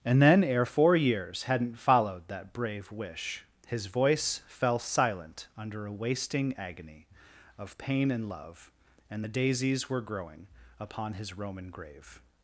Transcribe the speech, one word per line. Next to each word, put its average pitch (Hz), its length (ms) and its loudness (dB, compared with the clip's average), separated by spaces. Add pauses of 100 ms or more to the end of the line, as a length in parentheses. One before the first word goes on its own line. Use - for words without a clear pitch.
And 127 180 6
then, 147 220 10
ere 123 220 2
four 160 300 6
years 107 480 0
hadn't 120 340 0
followed 104 500 4
that 98 260 -10
brave 107 380 -6
wish, 104 540 -8 (220)
his 113 180 -4
voice 135 600 0
fell 120 320 0
silent 92 680 -2 (100)
under 107 280 -8
a 104 80 -8
wasting 127 640 -2
agony 85 500 -12 (500)
of 101 200 -14
pain 135 320 0
and 113 180 -2
love, 82 440 -12 (400)
and 107 120 -6
the 107 60 -6
daisies 131 640 0
were 127 120 -4
growing 92 460 -10 (320)
upon 107 340 -6
his 98 220 -10
Roman 95 340 -8
grave. 76 500 -16 (240)